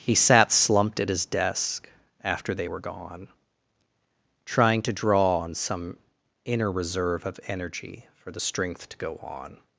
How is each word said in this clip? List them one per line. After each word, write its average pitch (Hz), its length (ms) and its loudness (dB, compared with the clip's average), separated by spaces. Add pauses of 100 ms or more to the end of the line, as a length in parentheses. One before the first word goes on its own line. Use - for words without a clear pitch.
He 117 120 4
sat 113 360 8
slumped 104 480 4
at 98 100 0
his 92 180 -2
desk - 600 -4 (360)
after 95 320 -2
they 90 120 -4
were 87 140 -8
gone, 87 520 -10 (1160)
trying 113 380 4
to 117 100 -2
draw 98 460 4
on 85 160 -6
some 87 420 -6 (480)
inner 113 260 0
reserve 87 540 -2
of 95 220 -8
energy 90 580 -8 (100)
for - 160 -14
the - 100 -10
strength - 500 -4
to - 80 -16
go 80 260 -8
on. 69 320 -12 (240)